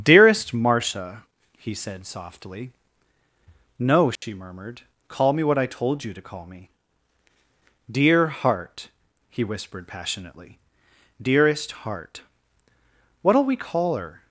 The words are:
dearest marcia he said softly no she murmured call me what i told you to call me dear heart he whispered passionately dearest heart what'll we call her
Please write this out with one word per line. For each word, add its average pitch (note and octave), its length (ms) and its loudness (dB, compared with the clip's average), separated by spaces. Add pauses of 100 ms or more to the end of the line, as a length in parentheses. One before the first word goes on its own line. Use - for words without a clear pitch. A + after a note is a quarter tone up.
dearest G3+ 520 8
marcia A#2 680 -2 (340)
he A2 180 -10
said F#2+ 320 -12
softly F#2+ 680 -14 (1040)
no C#3 320 4
she A2 240 -8
murmured F#2 480 -16 (260)
call C3+ 260 2
me D#3+ 100 -2
what D3 140 2
i C3 80 0
told C3+ 380 -6
you G#2+ 100 -10
to F#2 80 -16
call F2+ 240 -16
me F2+ 240 -20 (1200)
dear D#3+ 360 4
heart A2+ 640 -2 (400)
he - 140 -4
whispered G2 440 -8
passionately F2 720 -14 (640)
dearest D3 500 0 (120)
heart F#2+ 380 -12 (1000)
what'll A#3 220 4
we C4+ 120 0
call E3+ 400 -4
her F2 240 -10 (120)